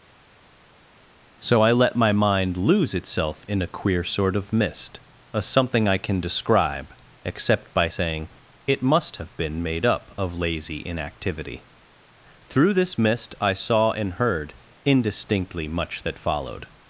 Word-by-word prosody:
So 120 Hz, -2 st, +4 dB
I 110 Hz, +1 st, +6 dB
let 125 Hz, 0 st, +4 dB
my 115 Hz, -3 st, +4 dB
mind 100 Hz, -3 st, +2 dB
lose 150 Hz, -, +3 dB
itself 80 Hz, -3 st, -3 dB
in 100 Hz, -2 st, -1 dB
a 85 Hz, -, -3 dB
queer 90 Hz, -4 st, -1 dB
sort 95 Hz, +2 st, 0 dB
of 100 Hz, 0 st, -4 dB
mist 110 Hz, -3 st, -1 dB, 0.3 s
a -, -, 0 dB
something 125 Hz, -5 st, +3 dB
I 95 Hz, 0 st, +3 dB
can 95 Hz, -2 st, -2 dB
describe 85 Hz, 0 st, +1 dB, 0.3 s
except -, -, 0 dB
by 85 Hz, -, +3 dB
saying 80 Hz, -2 st, -3 dB, 0.4 s
it 135 Hz, -1 st, +2 dB
must 150 Hz, +5 st, +2 dB
have -, -, -12 dB
been 80 Hz, 0 st, -4 dB
made 80 Hz, 0 st, -2 dB
up -, -, 0 dB
of 90 Hz, -3 st, -5 dB
lazy 80 Hz, -3 st, -3 dB
inactivity. 80 Hz, -4 st, -7 dB, 0.8 s
Through 160 Hz, +10 st, +4 dB
this 185 Hz, -, +1 dB
mist 115 Hz, +1 st, +1 dB
I 100 Hz, -1 st, +3 dB
saw 110 Hz, +3 st, +2 dB
and 100 Hz, -5 st, -4 dB
heard 90 Hz, -9 st, -2 dB, 0.3 s
indistinctly 105 Hz, -, +1 dB
much 80 Hz, 0 st, -5 dB
that -, -, -5 dB
followed. -, -, -4 dB
100 Hz, 145 wpm, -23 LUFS, 85-115 Hz, 0.8 s, I